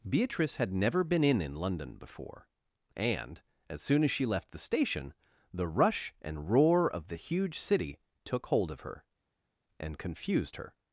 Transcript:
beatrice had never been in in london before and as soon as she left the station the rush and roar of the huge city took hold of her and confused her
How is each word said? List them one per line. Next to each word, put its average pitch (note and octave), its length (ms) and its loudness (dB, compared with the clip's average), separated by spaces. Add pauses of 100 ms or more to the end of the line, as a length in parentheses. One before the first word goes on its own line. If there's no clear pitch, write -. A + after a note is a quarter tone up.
beatrice D#3+ 480 0
had F#2+ 180 0
never A#2 300 4
been E3 200 2
in C#3 180 6
in C#2+ 140 -4
london D#2 420 -2
before - 500 -14 (480)
and F2+ 460 -4 (280)
as D#2+ 140 -6
soon D3 200 4
as D3 60 4
she - 160 0
left G#2 260 -2
the - 60 -14
station F2 560 -2 (400)
the F2 140 0
rush C3+ 540 2
and D2+ 280 -6
roar D#3 420 6
of E2 160 -6
the E2+ 100 -6
huge F3+ 420 -4
city E2+ 400 0 (240)
took - 240 -4
hold G2 260 2
of C#2+ 100 -10
her - 220 -10 (760)
and D#2 200 -6
confused F2 580 -2
her - 180 -12 (180)